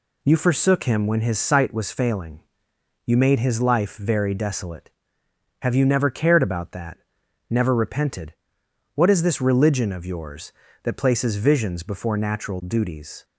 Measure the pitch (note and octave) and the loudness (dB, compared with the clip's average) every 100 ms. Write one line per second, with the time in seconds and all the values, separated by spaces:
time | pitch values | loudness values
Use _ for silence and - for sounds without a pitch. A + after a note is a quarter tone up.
0 | _ _ - D#3 F3+ D3+ F#3+ F#3 - A2 | _ _ 2 4 4 2 2 2 2 0
1 | G#2 A2 A#2 G#2+ - C#3 C3+ A2+ G#2 - | 2 0 0 -2 2 2 2 -2 -6 -2
2 | B2 G2+ E2 D2+ _ _ _ _ _ _ | -2 -2 -8 -14 _ _ _ _ _ _
3 | - A#2+ C3 C3+ B2+ A2+ B2 A#2 G#2 - | 0 2 4 4 2 0 2 2 0 -4
4 | G2+ G#2+ G2+ G2 G#2 - F2+ D#2+ _ _ | -2 0 0 -2 -4 -4 -8 -12 _ _
5 | _ _ _ _ _ _ B2+ B2+ C3+ C#3 | _ _ _ _ _ _ 0 2 4 4
6 | C#3 - D#3+ E3+ A2+ F2+ F2 F#2 E2+ E2+ | 0 0 -2 0 -4 -4 -6 -10 -12 -14
7 | _ _ _ _ _ A#2 B2+ A#2+ A2 C#3 | _ _ _ _ _ -2 0 0 -2 -2
8 | D3 - D#2 _ _ _ _ _ _ - | -4 -6 -14 _ _ _ _ _ _ 0
9 | F3+ F#3+ E3+ - C3 B2+ D3+ C3 A2 F#2 | 2 4 2 0 2 4 4 2 -2 -4
10 | F2 F2 D2+ D2 - _ _ _ A#2+ G#2+ | -6 -6 -8 -12 -18 _ _ _ -6 0
11 | C3+ A#2+ B2 G2+ A#2 D3 G#2+ F2 E2+ G2 | 0 2 0 0 2 2 0 -4 -6 -6
12 | A#2 G#2 G#2+ G#2+ - F#2 F2+ A2+ F#2 D#2 | -2 -2 -2 -4 -6 -8 -2 -2 -2 -6
13 | D2+ - _ | -14 -18 _